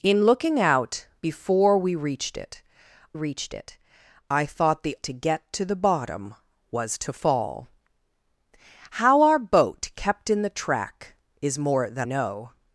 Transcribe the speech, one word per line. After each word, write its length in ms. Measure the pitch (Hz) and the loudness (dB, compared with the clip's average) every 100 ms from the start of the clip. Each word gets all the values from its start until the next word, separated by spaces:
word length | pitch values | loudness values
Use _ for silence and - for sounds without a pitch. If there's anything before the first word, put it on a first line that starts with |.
In 220 | 196 202 | 2 4
looking 340 | 208 247 330 302 | 4 4 2 2
out, 460 | 175 131 113 - - _ | 4 2 0 -10 -14 _
before 560 | 165 - - 190 202 202 | -8 -6 0 4 4 4
we 160 | 180 | 2
reached 420 | 170 147 139 - | -2 -4 -4 -8
it 280 | - - - _ _ _ _ _ | -10 -14 -18 _ _ _ _ _
reached 400 | 156 151 - - | -8 -6 -6 -10
it, 260 | - - _ _ _ _ _ _ | -12 -16 _ _ _ _ _ _
I 160 | 143 147 | -2 -2
thought 360 | - 160 156 | 0 0 2
the 140 | 151 - | -4 -8
to 160 | - | -12
get 380 | 127 160 156 _ | -4 -4 -4 _
to 120 | - 190 | -8 -6
the 100 | 196 | 0
bottom 580 | 196 165 120 85 101 110 _ _ _ | 0 0 -4 -10 -12 -18 _ _ _
was 260 | 117 113 - | -6 -4 -6
to 140 | - | -8
fall. 540 | - 160 127 107 62 - _ _ _ _ _ _ _ _ _ - - - | -2 0 0 -2 -10 -16 _ _ _ _ _ _ _ _ _ -20 -20 -14
How 300 | - 240 285 | 0 4 6
our 160 | 302 311 | 6 4
boat 540 | 214 180 110 - - | 4 4 4 -2 -14
kept 380 | - 202 202 - | -6 -4 -4 -2
in 100 | 208 | -2
the 80 | 208 | -2
track 640 | - - 127 98 _ - _ _ _ | -6 -4 -2 -4 _ -20 _ _ _
is 200 | 143 135 | -6 -2
more 320 | 143 135 113 | 0 0 -2
than 160 | 123 | -6
know. 460 | 120 139 113 101 120 _ _ | -4 -2 -4 -6 -14 _ _